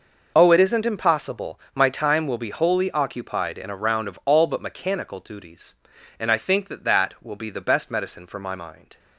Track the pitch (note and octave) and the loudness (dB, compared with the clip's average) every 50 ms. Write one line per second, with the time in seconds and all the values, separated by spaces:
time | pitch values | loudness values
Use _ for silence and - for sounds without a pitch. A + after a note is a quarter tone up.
0 | _ _ _ _ _ _ _ D#3 F3 F3 E3+ E3+ F#3+ F#3+ A#3 A3+ G#3 A#3 G#3+ - | _ _ _ _ _ _ _ 6 8 8 8 6 6 4 2 -2 -2 -2 -4 0
1 | - F3+ D#3+ D3 - - A#2 A2 G2 E2 - _ - _ _ C3+ C3+ C3 B2+ - | 0 0 0 0 -2 -8 -8 -8 -8 -8 -8 _ -20 _ _ 0 0 0 2 0
2 | D#3 D3 D3 D#3+ D#3+ C#3+ B2 A2+ A#2 G#2 - - D#3+ F3 F3+ F#3 F#3 F#3 - D3+ | 0 2 2 2 0 -2 -4 -4 -4 -8 -2 0 2 2 2 2 0 -2 0 -2
3 | C#3 - - B2 A2 - - G2 F2+ E2+ E2+ - - G2+ G2+ F#2+ G#2 A2+ A2+ A2 | -2 -2 -4 -10 -10 -6 -4 -4 -4 -4 -6 -8 -10 -10 -8 -2 -2 0 0 0
4 | A2 G2+ F#2 - _ - D3 D#3 E3 D#3 C#3 - - G2 - - - F3+ G3 E3 | -2 -6 -10 -6 _ 4 4 4 4 2 0 -6 -6 -8 -10 -6 -6 -4 -4 -4
5 | A2+ - G2 F#2+ _ - G#2+ G2+ - E2+ E2 - - - _ _ _ _ _ - | -6 -8 -10 -12 _ -12 -14 -14 -14 -18 -20 -20 -20 -20 _ _ _ _ _ -20
6 | - - _ _ A2+ A#2 A2+ A2 - - F#3 G3+ G3 - C#3+ - - A#2 G#2+ G2 | -20 -20 _ _ 0 0 0 0 2 0 0 0 0 -4 -12 -4 0 2 2 2
7 | F#2+ - - - - A#2+ G#2+ G2+ A2+ A2 F#2+ G2 F2+ - C3 D3+ - _ A#2 A2 | 2 0 -4 -16 -12 -12 -8 -8 -8 -6 -6 -4 0 0 0 0 0 _ -4 -4
8 | G2 F#2 - F2+ F2+ - - G2+ G2 F#2+ F#2+ F#2 F2 D#2+ D#2+ F2 F2+ _ - _ | -4 -6 -10 -16 -16 -12 -12 -8 -8 -8 -8 -8 -10 -14 -16 -20 -20 _ -20 _
9 | _ _ _ | _ _ _